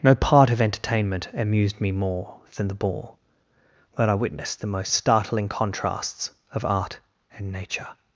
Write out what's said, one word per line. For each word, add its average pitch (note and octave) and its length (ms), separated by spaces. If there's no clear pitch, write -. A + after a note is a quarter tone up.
No C3+ 120
part C#3 340
of A#2+ 120
entertainment G#2 720
amused G#2+ 460
me G2 120
more F#2+ 460
than G2+ 120
the F#2+ 60
ball, - 440
where A2+ 140
I G#2 60
witnessed - 460
the G#2+ 60
most G2 260
startling A2 540
contrasts - 840
of - 120
art G2 340
and G2 140
nature. - 360